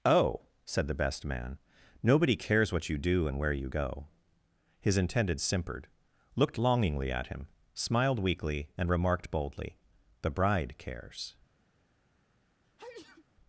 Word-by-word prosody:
"Oh," - - +5 0.2
said - - -1
the - - -3
best - - -2
man, 65 0 -6 0.4
"nobody 145 +9 +6
cares 110 -3 +3
what 85 - -2
you 75 - -1
do 90 +2 +2
and 70 -2 -4
where 75 0 +1
you 70 -1 -5
go!" 70 +2 -4 0.7
His 100 -1 +2
intended 90 - +1
simpered, 95 -4 -2 0.5
looked - - +3
longingly 105 - +2
at 60 -1 -3
him, - - -11 0.3
smiled 125 0 +2
weakly, 75 -5 -1
and 90 -1 -1
remarked 90 0 +1
boldly, 70 -4 -5 0.4
"The - - -1
bride 95 -7 +1
cares." 65 - -10
85 Hz, 130 wpm, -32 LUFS, 70-100 Hz, 0.7 s, nobody